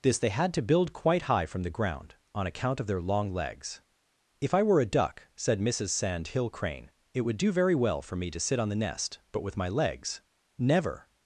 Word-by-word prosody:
This 130 -4 +4
they 120 - +2
had 170 - +1
to 160 - +1
build 170 +3 +4
quite 165 +2 +3
high 135 -2 +2
from 95 - -6
the 90 - -3
ground, 80 - -4 0.2
on - - -2
account 130 0 -2
of - - -4
their 95 -4 -1
long 100 +2 0
legs. 90 -2 -6 0.6
"If 140 - -2
I 185 +3 +5
were 205 -6 +6
a 130 - +3
Duck," 100 - 0
said - - +1
Missus 105 -3 0
Sand 85 -4 -1
Hill 120 +6 -1
Crane, 70 - -6 0.2
"it 130 - 0
would 115 -2 -1
do 210 +2 +3
very 180 -1 +4
well 120 - +1
for 90 - -10
me 90 -1 -4
to 85 - -8
sit 135 +10 +1
on 110 -3 0
the 105 +1 -1
nest, 110 - -3
but - - -3
with 100 0 -7
my 90 -2 -1
legs? - - -1 0.3
Never! 150 +9 +2
115 Hz, 230 wpm, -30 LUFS, 95-145 Hz, 0.6 s, were